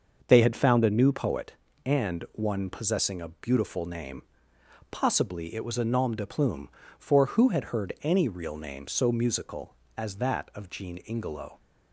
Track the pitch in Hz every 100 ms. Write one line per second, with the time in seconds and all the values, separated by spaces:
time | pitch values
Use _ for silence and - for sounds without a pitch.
0 | _ _ - 123 117 - 139 120 110 107
1 | 135 135 104 65 - - _ _ 120 139
2 | 104 85 - - 107 98 95 - 104 104
3 | - 92 82 - 117 123 104 92 85 87
4 | 69 67 _ _ _ _ _ - - -
5 | 262 - 107 87 82 110 113 117 113 127
6 | 131 107 104 - 139 73 69 - - -
7 | - 143 135 - 247 170 - 113 92 -
8 | 147 190 139 90 82 76 76 69 - -
9 | 123 117 120 - - 82 69 _ _ -
10 | 110 98 127 92 - 104 92 - 92 87
11 | - 117 92 73 71 - _ _ _